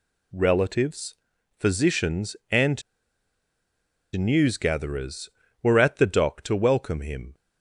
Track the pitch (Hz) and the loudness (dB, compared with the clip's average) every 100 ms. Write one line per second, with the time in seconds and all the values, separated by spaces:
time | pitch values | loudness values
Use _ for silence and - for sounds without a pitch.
0 | _ _ _ 92 90 90 95 - 139 - | _ _ _ -2 2 2 0 -2 -4 -4
1 | - _ _ _ _ _ 107 95 160 - | -16 _ _ _ _ _ -2 2 0 0
2 | 82 85 104 - _ 113 139 139 - _ | -2 -2 -6 -12 _ 0 2 -2 -8 _
3 | _ _ _ _ _ _ _ _ _ _ | _ _ _ _ _ _ _ _ _ _
4 | _ 95 98 151 143 - 82 80 73 69 | _ -4 0 2 2 0 -2 -2 -4 -6
5 | 67 - - _ _ _ 117 117 135 - | -8 -12 -18 _ _ _ 2 4 4 2
6 | 113 95 76 - - 104 117 135 - 78 | 2 2 0 -2 -4 0 2 0 -2 -8
7 | 73 67 62 - _ _ | -6 -10 -12 -20 _ _